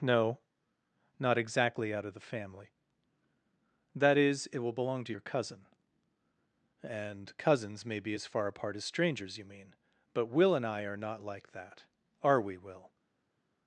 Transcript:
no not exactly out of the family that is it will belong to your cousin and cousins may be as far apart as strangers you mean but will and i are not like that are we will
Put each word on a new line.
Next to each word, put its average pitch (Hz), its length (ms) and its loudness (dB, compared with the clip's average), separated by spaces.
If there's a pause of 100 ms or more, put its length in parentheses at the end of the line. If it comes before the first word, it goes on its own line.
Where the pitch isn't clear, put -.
no 120 380 4 (800)
not 123 180 2
exactly 117 560 0
out 104 120 -6
of 101 100 -10
the - 40 -16
family 98 520 -12 (1200)
that 139 220 6
is 143 300 4
it - 120 -8
will 120 140 -2
belong 127 300 -2
to 117 100 -8
your 101 80 -6
cousin 107 460 -6 (1160)
and 104 560 -10
cousins 107 480 2
may 110 140 -4
be 104 160 -4
as 107 140 -6
far 107 200 -2
apart 101 300 -6
as 104 80 -10
strangers 107 540 -2
you 101 80 -16
mean 98 280 -20 (380)
but 117 140 0
will 170 280 4
and 123 120 0
i 104 160 -4
are 101 160 -6
not 107 240 -8
like 101 300 -12
that 95 320 -16 (380)
are 139 200 8
we 95 160 -6
will 92 320 -18 (760)